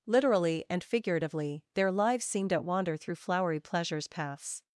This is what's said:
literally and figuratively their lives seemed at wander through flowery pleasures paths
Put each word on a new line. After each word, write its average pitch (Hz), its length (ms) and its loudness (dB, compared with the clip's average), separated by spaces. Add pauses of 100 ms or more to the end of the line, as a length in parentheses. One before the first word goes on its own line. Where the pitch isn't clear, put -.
literally 208 600 4
and 175 140 -2
figuratively 156 800 -2 (120)
their 190 160 4
lives 226 340 2
seemed 190 260 0
at 175 120 2
wander 180 340 0
through - 180 -6
flowery 180 440 0
pleasures 160 480 -4
paths - 560 -8 (160)